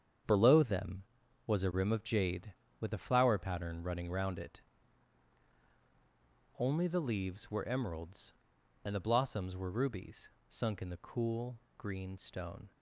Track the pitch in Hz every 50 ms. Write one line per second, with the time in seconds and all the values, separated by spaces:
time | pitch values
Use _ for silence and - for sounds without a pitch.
0 | _ _ _ _ _ - 107 98 104 123 147 160 147 113 101 90 - - 90 98
1 | - _ _ _ _ _ _ _ _ - 107 95 95 95 85 95 95 101 113 110
2 | - - 117 107 95 90 87 90 90 101 - _ _ _ _ _ 117 101 107 -
3 | - - 127 123 131 127 107 95 - 98 90 90 87 85 82 82 85 90 87 87
4 | 87 87 90 95 98 95 92 90 90 - - - _ _ _ _ _ _ _ _
5 | _ _ _ _ _ _ _ _ _ _ _ _ _ _ _ _ _ _ _ _
6 | _ _ _ _ _ _ _ _ _ _ _ - 123 131 147 160 180 175 165 180
7 | 156 123 113 98 95 95 92 101 - - 107 107 - 92 123 135 123 95 82 80
8 | 82 85 - - - - _ _ _ _ _ _ _ _ _ _ _ 101 101 98
9 | - 110 117 123 135 - - 107 92 92 92 92 95 90 90 113 135 135 107 92
10 | - - - - - - _ _ _ _ - - 123 113 104 - 95 90 90 -
11 | - - - 123 117 117 113 117 120 123 123 113 _ _ _ - - 104 95 95
12 | 95 95 95 92 - - - 92 87 85 95 101 104 104 _ _